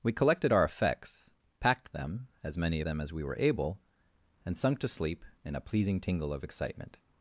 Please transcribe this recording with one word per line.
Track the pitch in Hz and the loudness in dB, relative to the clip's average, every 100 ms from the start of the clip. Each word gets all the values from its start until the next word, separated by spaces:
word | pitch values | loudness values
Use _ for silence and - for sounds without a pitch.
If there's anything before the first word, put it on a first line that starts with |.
We | 117 | -2
collected | 113 135 170 139 | 2 2 4 4
our | 104 | 6
effects, | 78 - 95 - - - - _ _ _ | 4 4 0 0 -8 -12 -12 _ _ _
packed | 123 127 - | 2 2 -4
them, | - 69 107 127 _ | -8 -6 -6 -10 _
as | 80 82 | -6 0
many | 82 80 | 0 2
them | 78 76 | 0 -2
as | 76 | -4
we | 82 | -6
were | 71 65 | -6 0
able, | 143 107 73 98 _ _ _ _ _ _ 95 | 0 2 -2 -4 _ _ _ _ _ _ -6
and | 87 | 0
sunk | 131 139 | 0 0
to | 131 | -2
sleep | - 80 85 - _ | 0 -2 -4 -12 _
in | - | -8
a | 69 | -8
pleasing | - 107 98 92 | -2 0 2 0
tingle | - 87 76 | 0 -2 -2
of | 71 | -4
excitement. | - - 69 - - - _ _ | -8 -6 -6 -6 -14 -16 _ _